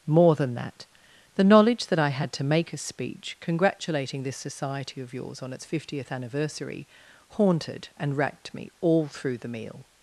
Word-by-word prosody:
More 165 +1 +8
than 140 -5 -2
that. - - -10 0.5
The 195 - +4
knowledge 215 +4 +8
that 185 - +1
I 145 -2 +4
had 140 +1 -4
to 145 - -4
make 155 +4 +1
a - - -7
speech 145 +7 -8
congratulating 165 -6 -1
this 135 -2 -6
society 140 -1 -7
of 130 -1 -12
yours 125 - -10
on 130 0 -9
its 130 - -11
fiftieth 145 -5 -7
anniversary 140 +4 -6 0.4
haunted 185 -8 +1
and 145 -1 -3
racked 140 -3 -3
me - - -12
all 165 -3 +4
through 135 -3 -6
the 120 - -11
meal. 115 -2 -12
145 Hz, 175 wpm, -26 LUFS, 135-165 Hz, 0.5 s, More